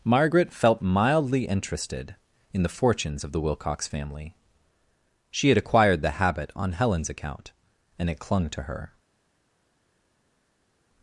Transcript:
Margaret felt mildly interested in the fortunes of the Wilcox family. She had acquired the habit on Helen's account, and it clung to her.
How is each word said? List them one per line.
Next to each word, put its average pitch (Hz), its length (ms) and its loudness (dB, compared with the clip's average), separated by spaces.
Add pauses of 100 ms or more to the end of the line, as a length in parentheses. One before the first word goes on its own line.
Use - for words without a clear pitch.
Margaret 156 480 4
felt 113 300 4
mildly 123 640 2
interested - 680 -6 (380)
in 95 100 0
the 85 60 0
fortunes 82 540 -2
of 73 100 -10
the 82 80 -2
Wilcox 76 460 -4
family. 73 460 -10 (960)
She - 200 2
had 107 80 6
acquired 101 440 4
the 78 100 0
habit 76 440 -2
on 95 160 -4
Helen's 85 380 0
account, - 420 -12 (460)
and 85 120 -2
it 78 100 -6
clung 90 320 -2
to 71 120 -8
her. - 300 -10 (2000)